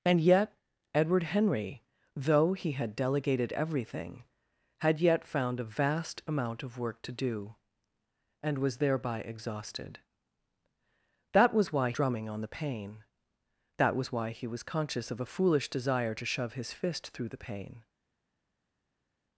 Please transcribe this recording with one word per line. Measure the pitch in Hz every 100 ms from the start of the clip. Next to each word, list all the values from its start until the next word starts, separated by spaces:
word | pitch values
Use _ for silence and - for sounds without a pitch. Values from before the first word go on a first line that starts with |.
And | 180 180
yet | 160 185 214 _ _ _ _
Edward | 151 156 180
Henry, | 160 190 214 120 98 - _ _ _
though | - 135 151 165
he | 190 165
had | 131 117
delegated | 107 131 143 139 131 117
everything, | - 160 151 113 151 90 - - _ _ _ _ _
had | 156 151
yet | 170 165
found | - 147 127 123
a | 113
vast | 107 143 156 165 - -
amount | 151 117 117
of | 131 123
work | 117 110
to | -
do; | 123 131 110 101 107 _ _ _ _ _ _ _ _
and | 151 139
was | 135 -
thereby | 143 135 120 113
exhausted. | 104 113 117 107 107 - - - _ _ _ _ _ _ _ _ _ _ _ _ _
That | 190 240
was | 220 196
why | 147 123
drumming | 120 135 117 110
on | 107
the | 110
pane. | - 151 117 101 107 - _ _ _ _ _ _ -
That | 127 131
was | 127
why | 120 113
he | 113 117
was | 117
conscious | - 160 151 127 -
of | 113
a | 123
foolish | - 185 151 -
desire | 135 123 127 117
to | 110
shove | 120 - 120
his | 135 117
fist | - 180 156 -
through | - 117
the | -
pane. | - 101 - 113 _ _ _ _ _ _ _ _ _ _ _ _ _ _ _